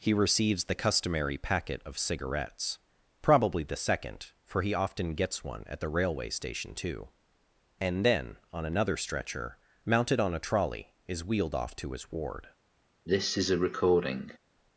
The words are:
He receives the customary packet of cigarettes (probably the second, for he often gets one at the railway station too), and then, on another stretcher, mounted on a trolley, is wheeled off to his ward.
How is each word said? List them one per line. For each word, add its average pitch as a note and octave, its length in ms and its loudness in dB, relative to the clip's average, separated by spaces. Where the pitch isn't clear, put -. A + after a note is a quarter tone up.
He G#2+ 120 4
receives G2+ 500 4
the - 180 -4
customary D#2 560 0
packet E2+ 480 -2
of C#2 100 -10
cigarettes C2+ 840 -4
(probably A2 420 6
the D2 120 -4
second, - 560 -4
for F#2 200 -2
he G2+ 100 0
often F#2 400 -2
gets F2+ 300 -2
one G#1+ 240 -8
at - 120 -8
the D#2+ 100 -4
railway D2+ 420 0
station - 420 -6
too), C2 360 -6
and F#2 240 0
then, D2 340 2
on E2 140 -4
another F#2 320 0
stretcher, - 600 -6
mounted A#2 340 2
on F#2+ 140 2
a D#2+ 60 -2
trolley, D2+ 560 -2
is F2 180 -6
wheeled F#2 300 0
off A#1+ 220 -4
to C#2+ 160 -8
his B1+ 200 -10
ward. D2+ 360 -6